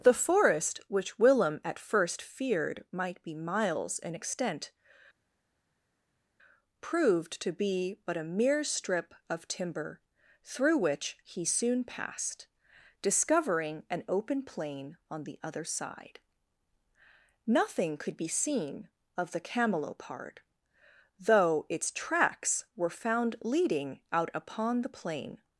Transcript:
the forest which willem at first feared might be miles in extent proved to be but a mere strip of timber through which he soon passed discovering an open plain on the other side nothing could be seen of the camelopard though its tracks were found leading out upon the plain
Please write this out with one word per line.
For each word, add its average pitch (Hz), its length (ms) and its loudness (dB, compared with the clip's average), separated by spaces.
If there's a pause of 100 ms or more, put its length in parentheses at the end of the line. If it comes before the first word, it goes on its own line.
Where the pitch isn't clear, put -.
the 247 140 8
forest 311 720 4
which 196 320 -2
willem 214 440 6
at - 140 -4
first - 460 0
feared 208 680 -4
might 180 300 -6
be 160 140 -10
miles 165 640 -2
in 170 160 -6
extent - 580 -6 (2000)
proved 214 640 2
to 190 100 -2
be 190 540 -2
but 175 100 -2
a 160 80 -2
mere 247 400 2
strip - 500 -2 (140)
of 165 180 -6
timber 170 540 -6 (420)
through 302 360 2
which 151 440 0
he - 220 -8
soon 247 400 0
passed - 640 -8 (540)
discovering 190 880 2
an 180 180 -4
open 220 340 0
plain 147 540 -8 (140)
on 156 140 -8
the - 180 -12
other 160 240 -8
side - 540 -10 (1300)
nothing 220 520 2
could - 180 -6
be 160 120 -4
seen - 600 -4 (300)
of 180 140 -4
the - 80 -4
camelopard 170 1000 -4 (840)
though 180 480 6
its - 220 -2
tracks - 760 0 (100)
were 175 160 0
found 233 520 -2
leading 208 580 0 (140)
out 165 200 2
upon 226 460 -2
the 240 100 -4
plain - 520 -8 (200)